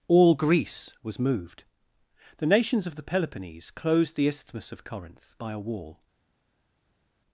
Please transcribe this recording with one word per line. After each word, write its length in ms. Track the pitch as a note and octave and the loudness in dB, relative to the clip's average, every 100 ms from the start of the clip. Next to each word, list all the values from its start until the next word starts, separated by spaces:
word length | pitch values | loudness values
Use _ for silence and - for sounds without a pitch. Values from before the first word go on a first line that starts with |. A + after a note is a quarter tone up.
| - | 6
All 280 | F3 F3 | 6 8
Greece 580 | D3 D3+ E3+ G#2 - - _ | 6 4 2 0 -10 -14 _
was 160 | A2 G#2+ | -10 -2
moved. 440 | B2+ A#2 E2+ - _ _ _ _ _ _ - - | -2 -2 -6 -18 _ _ _ _ _ _ -20 -6
The 80 | |
nations 420 | D#3 G#3 A3+ A#3 F3 | 2 2 4 -2 -2
of 80 | |
the 80 | D3+ | -10
Peloponnese 680 | - F#3 D#3 - F2+ E2 - | -4 -2 -2 -6 -12 -14 -16
closed 440 | - D#3+ E3 D#3+ | -6 0 2 2
the 120 | - C#3+ | 0 0
isthmus 440 | C#3+ - A2+ - | -2 -12 -12 -12
of 120 | - | -16
Corinth 500 | - G#2 E2+ - _ _ | -12 -12 -12 -20 _ _
by 140 | A2+ | -8
a 80 | G#2+ | -6
wall. 420 | G#2 G#2+ D#2 - _ _ _ _ _ _ _ _ _ _ _ _ _ | -6 -8 -8 -16 _ _ _ _ _ _ _ _ _ _ _ _ _